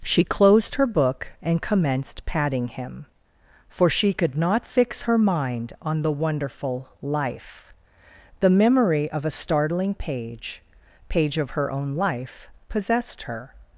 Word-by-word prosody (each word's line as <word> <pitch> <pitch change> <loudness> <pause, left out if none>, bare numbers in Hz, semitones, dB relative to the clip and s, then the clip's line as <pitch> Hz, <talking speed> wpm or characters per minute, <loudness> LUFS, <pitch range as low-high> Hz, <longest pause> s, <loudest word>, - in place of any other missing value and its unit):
She 175 - +4
closed 200 +4 +5
her 275 -1 +3
book 140 - 0 0.2
and 165 0 0
commenced 140 -10 -1
patting 145 -6 -1
him, 125 - -11 0.6
for 180 -1 +3
she 200 +4 +3
could 165 -7 -1
not 180 +9 +1
fix 245 -3 0
her 230 -1 +2
mind 135 - 0
on 155 0 -2
the 155 0 +1
wonderful 140 -4 -4 0.2
"Life." 140 -3 -5 0.7
The 190 - +6
memory 195 - +4
of 155 -1 -5
a 155 - 0
startling 170 +7 -1
page 115 - -8 0.5
page 155 -3 0
of 145 -5 -2
her 145 -2 -2
own 140 +1 -4
life 165 -10 -4 0.2
possessed 230 +3 -2
her. - - -10
155 Hz, 140 wpm, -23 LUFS, 140-195 Hz, 0.7 s, The